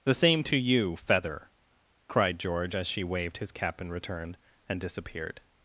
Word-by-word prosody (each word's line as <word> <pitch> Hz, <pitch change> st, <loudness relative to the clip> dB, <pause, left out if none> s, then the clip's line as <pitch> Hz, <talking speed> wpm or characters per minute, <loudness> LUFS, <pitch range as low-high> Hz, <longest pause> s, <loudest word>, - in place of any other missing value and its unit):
"The 135 Hz, -, +5 dB
same 160 Hz, +4 st, +6 dB
to 140 Hz, -, +4 dB
you, 125 Hz, -8 st, +3 dB
feather," 85 Hz, -, 0 dB, 0.6 s
cried 90 Hz, -2 st, +3 dB
George, 90 Hz, +1 st, -2 dB
as 95 Hz, -2 st, -1 dB
she 100 Hz, -, -1 dB
waved 90 Hz, -1 st, -3 dB
his -, -, -7 dB
cap -, -, -4 dB
in 90 Hz, -2 st, -8 dB
return, 85 Hz, -1 st, -7 dB, 0.3 s
and -, -, -3 dB
disappeared. -, -, -8 dB
90 Hz, 170 wpm, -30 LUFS, 85-125 Hz, 0.6 s, same